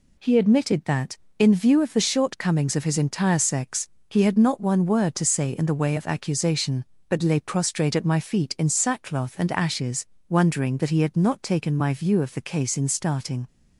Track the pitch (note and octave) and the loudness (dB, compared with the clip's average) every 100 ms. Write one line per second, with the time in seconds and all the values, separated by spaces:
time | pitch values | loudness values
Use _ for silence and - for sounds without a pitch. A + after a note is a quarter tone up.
0 | _ _ - A#3+ G3+ C4 - F3 - C#3 | _ _ 2 4 6 4 2 -2 0 -2
1 | C3+ - - _ G#3+ F#3+ A#3 D4 D4+ A#3 | -2 -10 -20 _ 4 6 4 4 2 0
2 | - C4+ C4 - F#3 D#3+ C#3+ D3+ D#3 D3+ | 0 0 -2 -2 -2 0 0 -2 -2 -2
3 | D3 - F#3+ E3+ - C#3 C3 - - - | -2 0 0 2 0 -4 -6 -8 -10 -16
4 | _ G#3 G3+ G3+ A#3+ C#4 G3 F#3+ F3 A3 | _ 2 2 4 4 2 0 0 2 2
5 | F#3 - D#3+ - C#3 B2+ D#3+ D3 D3 D3+ | 0 -2 -2 0 -2 -2 -2 0 -2 -2
6 | D#3+ D#3+ - C#3+ E3+ D3+ - C3 - - | -4 -6 -4 -2 0 0 -2 -4 -6 -18
7 | _ E3 E3 D3+ - F3+ F3 - D3+ D#3 | _ 0 2 0 0 -4 -4 -2 0 0
8 | E3 D#3+ - G#3+ C#3+ - D#3 - B3 B3+ | 0 0 0 -2 -2 -2 -2 0 -2 -4
9 | - C#3+ B2+ - F3 - E3 - B2+ B2+ | -6 -6 -6 -4 -4 -2 -4 -4 -6 -6
10 | - - _ E3+ F3 C#3+ C3 C3 D3 D#3 | -10 -20 _ 2 2 2 -2 -2 0 0
11 | D#3 E3 G3 C4 - F3 D#3 D3 C#3+ C3+ | 2 2 0 -2 -4 -2 0 0 0 -2
12 | E3 G3+ C3+ - - E3 C3 - C#3 - | 0 0 0 -6 -6 -4 -4 -2 -2 -2
13 | E3+ C#3 - B2+ B2 _ _ | -2 -4 -4 -8 -8 _ _